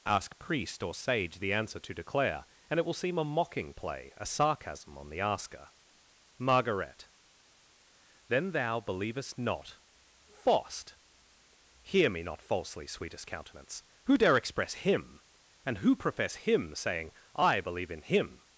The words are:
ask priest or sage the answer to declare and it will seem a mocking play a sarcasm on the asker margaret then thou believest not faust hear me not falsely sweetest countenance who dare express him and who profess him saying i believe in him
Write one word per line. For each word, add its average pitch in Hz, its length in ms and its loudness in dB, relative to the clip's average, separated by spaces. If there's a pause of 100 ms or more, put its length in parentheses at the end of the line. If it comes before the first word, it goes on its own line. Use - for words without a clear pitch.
ask - 340 2
priest 131 420 -4
or 87 140 -2
sage 98 440 0
the 98 140 0
answer 110 260 0
to - 140 -12
declare 87 520 0 (240)
and 160 100 2
it 160 60 2
will 165 80 -2
seem 180 240 -2
a 160 80 2
mocking 147 480 -2
play 69 440 -8
a 104 80 -8
sarcasm 101 720 -2
on 71 120 -12
the 80 120 -6
asker - 480 -2 (680)
margaret 120 680 2 (1200)
then 156 240 2
thou 120 280 0
believest 110 580 -4
not 104 420 -4 (440)
faust - 720 0 (880)
hear 180 260 4
me 85 140 -2
not 82 200 -8
falsely 82 440 -4
sweetest - 400 -10
countenance - 560 -12 (220)
who 269 120 4
dare 175 200 8
express - 380 0
him - 460 0 (440)
and 113 140 -2
who 127 180 4
profess 120 400 -2
him 135 380 0
saying 82 380 -4 (220)
i 147 260 4
believe 87 300 -4
in 80 120 -8
him 151 400 0 (140)